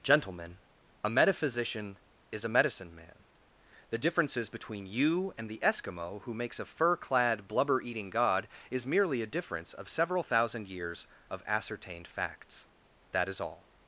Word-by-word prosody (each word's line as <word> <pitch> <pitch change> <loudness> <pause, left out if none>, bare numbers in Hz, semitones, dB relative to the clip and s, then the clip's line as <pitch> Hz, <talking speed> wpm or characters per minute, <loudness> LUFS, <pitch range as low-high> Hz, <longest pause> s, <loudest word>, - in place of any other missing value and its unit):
Gentlemen, 90 - +3 0.5
a 105 - +1
metaphysician 120 - +2 0.3
is 105 - -5
a 115 - -1
medicine 110 - +3
man. 85 0 -20 0.7
The 115 - -1
differences 145 - +2
between 100 -3 -9
you 155 - +2
and 115 -1 -6
the 110 0 -9
Eskimo 90 +4 0
who 120 - -6
makes 120 +1 -4
a - - -4
fur 170 +2 +3
clad 120 -8 +2
blubber 135 +2 +3
eating 110 -5 -6
god - - +3 0.2
is 130 -1 -2
merely 145 -6 +3
a 110 - -3
difference 105 - -5
of 95 - -11
several 170 - +1
thousand 115 -4 +1
years 85 -2 -6 0.2
of - - -7
ascertained 85 -2 -3
facts. - - -6 0.4
That 90 - +2
is 95 0 -5
all." - - -8
115 Hz, 155 wpm, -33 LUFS, 95-140 Hz, 0.7 s, Gentlemen